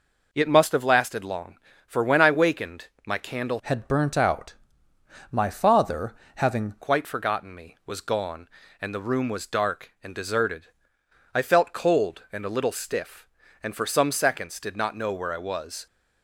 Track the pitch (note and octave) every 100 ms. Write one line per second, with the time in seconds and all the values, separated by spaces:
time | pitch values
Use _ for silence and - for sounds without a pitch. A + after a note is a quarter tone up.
0 | _ _ _ C#3+ D3+ D3+ D#3 D3 B2+ B2+
1 | B2 A#2 F#2+ F#2 F2+ F#2 _ - _ B2
2 | A#2 D3 D3+ C#3+ E3+ - F#2 E2+ - _
3 | - G2+ - B2+ B2 A#2+ - B2 - C#3
4 | D3 D3 A2 D2+ - - _ _ _ _
5 | _ - - A#2+ G#2 - G3 A3+ - D#2
6 | F#2+ - - - C3 A#2 G#2+ - - C#3+
7 | D3+ B2 G#2+ G#2+ G2 F2+ E2 _ - G2+
8 | - G#2+ F#2 E2 F2 - - _ G2+ G2+
9 | G2+ C3 B2+ G2+ - A2 G#2 - - _
10 | G2 F#2+ F#2 A2 A2 E2 _ _ _ _
11 | _ _ _ B2 - F3 E3 - E3+ D#3+
12 | F#2+ - - G#2 G2+ A#2 B2+ - - A2+
13 | - - _ _ _ _ A2 A2 G#2+ -
14 | C#3+ C#3 C#3 - F2+ - G#2 F#2+ G#2+ A2
15 | A2 F#2+ F2+ E2+ F#2+ F#2 D#2+ - - _
16 | _ _